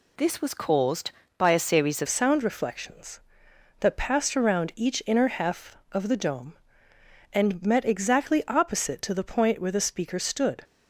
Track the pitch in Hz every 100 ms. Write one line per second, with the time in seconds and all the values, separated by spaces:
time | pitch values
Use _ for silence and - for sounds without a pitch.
0 | _ - 311 - 285 - - 147 127 160
1 | - _ _ _ 180 170 - 165 147 151
2 | 147 - 254 302 233 - 131 - - -
3 | - - _ _ - - _ _ 208 -
4 | - 277 - 269 226 180 165 - 240 -
5 | - 226 254 - 170 175 - - _ 196
6 | 202 240 170 131 127 - _ _ _ _
7 | - - _ 202 202 180 190 240 - 190
8 | 196 254 - 311 - 285 349 - - 135
9 | - 185 190 - 226 226 185 202 - -
10 | 170 180 - - 262 123 - _